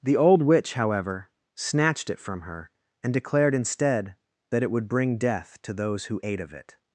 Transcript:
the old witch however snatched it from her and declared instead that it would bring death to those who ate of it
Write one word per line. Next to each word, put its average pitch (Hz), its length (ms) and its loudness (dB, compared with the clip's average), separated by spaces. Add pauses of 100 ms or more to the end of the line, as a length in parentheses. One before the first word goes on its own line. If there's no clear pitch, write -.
the 131 140 2
old 170 240 8
witch 151 320 4
however 101 560 -2 (260)
snatched - 540 -2
it 98 100 -6
from 92 240 -10
her 82 280 -12 (320)
and 120 100 -2
declared 143 420 2
instead 120 600 -2 (360)
that 120 120 0
it 101 80 -2
would 113 160 -2
bring 123 300 0
death 113 460 -4
to 113 100 -10
those 104 320 -4
who 104 160 -6
ate 101 200 -6
of 76 120 -12
it - 220 -20 (180)